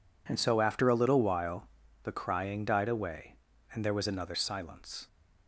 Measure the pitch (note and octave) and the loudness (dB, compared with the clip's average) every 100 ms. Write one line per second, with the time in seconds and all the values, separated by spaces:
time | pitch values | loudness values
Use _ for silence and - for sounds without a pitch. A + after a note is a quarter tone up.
0 | - _ - A#2+ - A2+ G#2+ - B2+ A#2+ | -20 _ -6 -2 2 4 2 4 4 4
1 | A#2+ C#3 G#2 F2+ E2+ F2 - - - _ | 4 4 4 0 -2 -6 -12 -20 -20 _
2 | - - - F2+ G2 G#2 G#2+ G#2 G#2+ A#2 | -10 -6 -2 -2 -2 -4 0 2 2 0
3 | F#2 D#2 - - _ _ _ A2+ G#2+ G#2 | -2 -6 -14 -20 _ _ _ -4 0 0
4 | G2+ F#2+ F2 F2 - G2 E2 D2+ - - | -2 -4 -4 -4 -4 -6 -8 -14 -16 -16
5 | - _ _ _ | -16 _ _ _